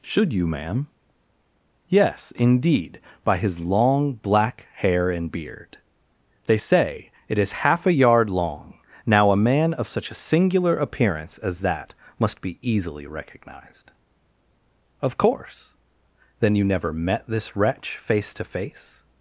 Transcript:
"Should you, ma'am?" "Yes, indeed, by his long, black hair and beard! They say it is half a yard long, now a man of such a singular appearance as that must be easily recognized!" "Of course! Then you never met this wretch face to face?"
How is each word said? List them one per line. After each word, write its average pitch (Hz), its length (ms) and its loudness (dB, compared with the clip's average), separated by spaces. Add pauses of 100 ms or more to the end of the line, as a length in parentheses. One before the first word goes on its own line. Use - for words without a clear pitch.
"Should 190 300 0
you, 90 140 0
ma'am?" 82 400 -4 (1000)
"Yes, 175 440 0
indeed, 123 680 2 (240)
by 98 140 2
his 87 220 -2
long, 123 560 0
black 107 500 -2 (120)
hair 90 340 0
and 85 200 -6
beard! 78 460 -12 (680)
They 110 120 4
say 107 560 0 (160)
it 107 100 -2
is 101 300 0
half 165 180 2
a 185 60 4
yard 117 380 6
long, 78 500 -4 (260)
now 104 280 6
a 101 100 4
man 151 300 2
of 120 160 -6
such - 200 -8
a - 120 -12
singular 180 560 2
appearance 90 600 -2
as 90 240 -4
that 80 320 -4 (220)
must - 240 -2
be 90 200 -8
easily 85 460 -4
recognized!" - 840 -16 (1120)
"Of 135 160 -2
course! - 580 -2 (640)
Then 104 160 2
you 101 80 4
never 87 300 0
met 85 340 -2
this 110 300 -6
wretch - 400 -2
face - 360 -2
to - 120 -10
face?" - 580 -12 (180)